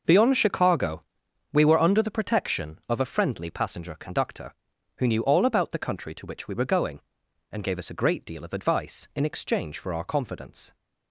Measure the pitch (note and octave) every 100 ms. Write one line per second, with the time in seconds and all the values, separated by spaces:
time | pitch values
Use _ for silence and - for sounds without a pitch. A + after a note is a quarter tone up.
0 | - F#3 A#3 C4 G3 - F#3 D#3+ E2+ D#2+
1 | _ _ _ _ _ D3 D3+ D#3 E3+ G3+
2 | G#3 - G3+ A3+ - - D2+ D#2+ - A#2+
3 | C3 - F3+ G#2 E2+ - G#2+ F#2 E2+ D#2
4 | - F#2 C3 - - _ _ _ _ _
5 | B2+ A2 C3 D#3+ B3 G#3 E3+ - - G2
6 | - D#2+ F2 E2 - G2+ C3+ F#3 G2 C#2+
7 | _ _ _ _ _ G#2+ G2+ F2+ - E2+
8 | C#3 F3+ - D#2+ E2 G2+ - C#3+ D#2 -
9 | - - D3 - - G#3+ E2 - F#2+ E2
10 | E2+ D3 B2 E2+ C2 - - _ _ _
11 | _